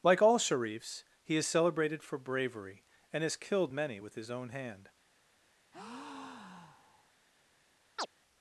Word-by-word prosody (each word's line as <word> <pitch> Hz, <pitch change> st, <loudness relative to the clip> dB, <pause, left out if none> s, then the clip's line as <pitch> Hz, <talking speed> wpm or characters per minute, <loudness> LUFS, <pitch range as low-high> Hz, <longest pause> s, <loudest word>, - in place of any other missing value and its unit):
Like 180 Hz, +2 st, +8 dB
all 225 Hz, +3 st, +9 dB
Sharifs, 115 Hz, -, -1 dB, 0.2 s
he 160 Hz, -, -1 dB
is 155 Hz, -1 st, +3 dB
celebrated 160 Hz, -2 st, +3 dB
for 150 Hz, -, -7 dB
bravery, 125 Hz, -8 st, -5 dB, 0.3 s
and 150 Hz, -, -1 dB
has 160 Hz, -2 st, +1 dB
killed 185 Hz, -8 st, 0 dB
many 135 Hz, -6 st, -4 dB
with 105 Hz, +1 st, -15 dB
his 115 Hz, 0 st, -10 dB
own 125 Hz, 0 st, -7 dB
hand. 115 Hz, -7 st, -10 dB
135 Hz, 115 wpm, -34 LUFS, 115-160 Hz, 0.3 s, all